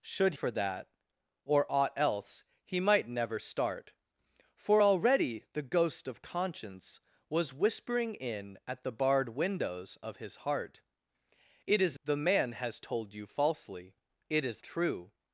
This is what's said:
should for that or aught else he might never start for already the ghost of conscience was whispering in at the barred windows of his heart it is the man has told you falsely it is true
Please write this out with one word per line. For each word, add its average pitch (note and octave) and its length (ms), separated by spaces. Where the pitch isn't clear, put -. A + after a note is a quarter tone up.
should F#3+ 340
for C3+ 180
that G2 380
or C#3+ 260
aught C#3 260
else A2 480
he F3+ 140
might F#3 300
never A#2 300
start G#2 540
for G#3 280
already F#3+ 640
the D3+ 80
ghost E3+ 440
of B2 160
conscience C3 800
was D3+ 260
whispering A3+ 600
in G2+ 500
at C3 180
the B2+ 80
barred C3 380
windows A2+ 720
of A2 140
his G#2+ 200
heart B2+ 460
it G3+ 140
is F3 220
the D3 140
man D3 360
has A#2 260
told A2+ 340
you G#2 120
falsely G2+ 680
it D#3 140
is A#2 180
true A2+ 500